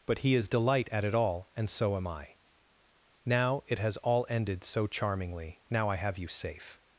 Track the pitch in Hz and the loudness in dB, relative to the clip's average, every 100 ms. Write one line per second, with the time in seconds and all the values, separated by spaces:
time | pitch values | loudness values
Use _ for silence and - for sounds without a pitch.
0 | - 113 135 127 107 120 117 135 117 107 | -2 2 4 4 4 2 4 2 0 0
1 | 104 117 110 87 - - 107 - 107 98 | 2 2 2 -2 -6 -4 -2 0 0 0
2 | 90 78 69 - _ _ _ _ _ _ | -4 -6 -12 -20 _ _ _ _ _ _
3 | _ _ 120 123 127 139 - 110 107 - | _ _ 0 2 2 0 -2 0 0 0
4 | 120 120 123 117 104 92 - 113 107 - | 2 2 2 -2 0 -2 -2 0 0 0
5 | 107 95 90 87 82 - _ 113 107 95 | -2 -2 -4 -6 -10 -14 _ -2 0 0
6 | 101 92 87 - 85 78 - - _ | -2 -4 -4 -4 -4 -8 -18 -20 _